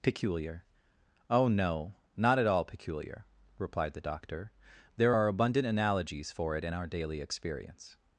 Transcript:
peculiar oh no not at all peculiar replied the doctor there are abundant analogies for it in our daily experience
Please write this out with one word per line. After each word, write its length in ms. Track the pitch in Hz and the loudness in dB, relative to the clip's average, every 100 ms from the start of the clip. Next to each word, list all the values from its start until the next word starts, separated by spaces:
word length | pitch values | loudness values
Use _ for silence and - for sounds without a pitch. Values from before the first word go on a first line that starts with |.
peculiar 640 | - - 110 85 80 82 _ _ _ _ _ _ _ | 2 0 -2 -2 -4 -8 _ _ _ _ _ _ _
oh 180 | 120 127 | 4 4
no 460 | 101 92 80 82 - _ - | 4 2 0 -6 -14 _ 0
not 220 | 113 131 | 2 4
at 80 | 107 | 4
all 180 | 92 | 2
peculiar 600 | 82 - - 76 73 - - _ - - | 0 -8 -6 -6 -8 -12 -16 _ -20 -8
replied 360 | 92 - 78 | -6 -2 -4
the 80 | 76 | -4
doctor 500 | 76 76 - 80 104 _ - - - - | -6 -8 -8 -10 -10 _ -20 -20 -18 2
there 180 | 117 | 4
are 160 | 113 107 | 6 2
abundant 400 | 98 120 127 127 | 2 2 2 2
analogies 640 | 107 107 98 85 76 73 | 2 4 2 0 -8 -10
for 280 | - 80 78 | -4 -2 -2
it 80 | |
in 100 | 82 | -2
our 120 | 87 85 | -4 -4
daily 340 | 85 78 76 | -4 -4 -6
experience 760 | 71 - 85 69 50 - - - _ | -6 -6 -6 -6 -10 -16 -20 -20 _